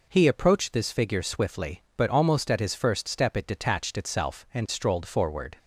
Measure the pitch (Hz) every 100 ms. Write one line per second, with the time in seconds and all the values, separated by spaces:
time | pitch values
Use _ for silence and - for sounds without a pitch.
0 | _ 185 156 - 180 202 - 120 - -
1 | 110 98 - - 104 - 78 85 _ -
2 | 117 127 165 151 - 107 104 - 123 101
3 | - - 127 107 - - - 95 - -
4 | - - 73 - - 123 110 - 107 87
5 | 85 - 85 76 64 -